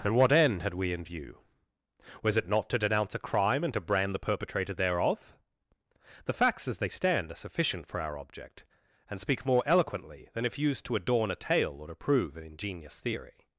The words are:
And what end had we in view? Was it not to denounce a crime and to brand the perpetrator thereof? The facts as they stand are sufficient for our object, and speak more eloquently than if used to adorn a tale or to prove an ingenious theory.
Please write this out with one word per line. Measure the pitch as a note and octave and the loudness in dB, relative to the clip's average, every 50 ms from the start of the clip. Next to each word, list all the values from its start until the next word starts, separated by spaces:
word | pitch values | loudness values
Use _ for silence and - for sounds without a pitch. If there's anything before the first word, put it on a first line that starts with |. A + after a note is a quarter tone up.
| - | 0
And | G#2 A2 | 2 4
what | B2 C3 A#2 | 6 6 6
end | C#3 D#3+ D#3+ C#3 G#2 F2 D#2+ | 8 6 6 6 2 0 -2
had | G2+ F#2 | -4 -2
we | F2+ F#2+ F2+ F2 | 0 0 0 -2
in | E2+ | -4
view? | E2+ - F2 D#2+ C#2+ A#1 G1+ - _ _ _ _ _ _ _ _ _ _ _ _ - - - - - | -6 -8 -8 -8 -8 -10 -14 -18 _ _ _ _ _ _ _ _ _ _ _ _ -20 -20 -18 -2 0
Was | A2 G2+ | 2 2
it | G#2+ - | 2 2
not | F2 G#2 A2 - - | 2 0 0 2 0
to | - | -2
denounce | A#2 G#2+ G#2 G#2+ G#2+ G#2+ - - | 0 0 2 2 2 0 0 -4
a | - | -8
crime | - - - G#2+ G2 G#2 A#2+ C#3+ E3+ | -6 0 0 2 2 2 2 0 -2
and | D#3 A#2+ | -2 -2
to | A2 | -4
brand | E2+ - G2+ F#2+ G2 G2 G2 | -2 0 0 2 2 0 -2
the | - - | -2 -2
perpetrator | - G#2+ - - - - G2+ F#2 G2 F#2+ | -2 -2 -2 -4 -4 -2 -4 -2 -2 -2
thereof? | E2 F#2+ F2+ F2+ F2 F#2 C#3+ G#3 - - - - _ _ _ _ _ _ _ _ _ _ _ _ _ _ - - - - | -2 0 0 2 2 2 0 0 -2 -6 -20 -20 _ _ _ _ _ _ _ _ _ _ _ _ _ _ -20 -20 -8 -6
The | - - | -6 0
facts | - B3 B3+ - - - C3 | 2 2 2 2 0 -4 -4
as | A2 | -2
they | - G#2+ | -2 -2
stand | F#2+ - - - F#3 E3+ A2 E2 D#2 | -4 -2 0 0 2 2 0 -2 -4
are | D2+ - | -8 -10
sufficient | - G2 - - E3 - - A2+ F#2 | -10 -6 -2 0 0 0 -2 -4 -6
for | - - F2+ | -6 -4 -4
our | D#2+ D2+ D2 | -2 -2 -4
object, | C#2+ C#2+ - - - B1 C2 _ - - _ _ _ _ _ _ _ _ _ | -6 -10 -12 -12 -14 -14 -14 _ -20 -20 _ _ _ _ _ _ _ _ _
and | G#2 F#2+ | -8 -6
speak | - - C3+ - - | -2 -2 -2 0 2
more | C3 B2+ B2 - | 2 2 4 4
eloquently | C3+ E3 F3+ - - - F#2 - D#2 D2+ D#2+ - - _ | 4 4 4 4 2 -4 -8 -8 -12 -16 -18 -18 -10 _
than | A#2 A#2 | -4 -4
if | A#2+ - | -2 -2
used | C3+ D3 D3 C3+ - - | 0 0 0 0 0 -2
to | - B2 | -2 -2
adorn | G2+ E2+ - B2 A#2 A2 G2+ | 0 2 2 2 2 2 2
a | F2+ | -2
tale | - - - E3+ E3+ A2 D#2+ C#2+ C#2+ | -4 0 2 2 4 4 2 -2 -8
or | D2+ | -10
to | D#2+ D#2+ | -12 -12
prove | _ - - D3 B2+ F#2 D2+ C#2 | _ 0 2 2 2 2 0 -6
an | E2 D#2+ | -10 -12
ingenious | D#2+ D#2 D#2 - G2+ F#2 E2+ D2+ D2 - - | -12 -10 -8 -8 -6 -6 -8 -10 -8 -10 -6
theory. | - A#2+ A#2 - B1+ - _ _ _ _ _ | -4 -4 -6 -6 -8 -12 _ _ _ _ _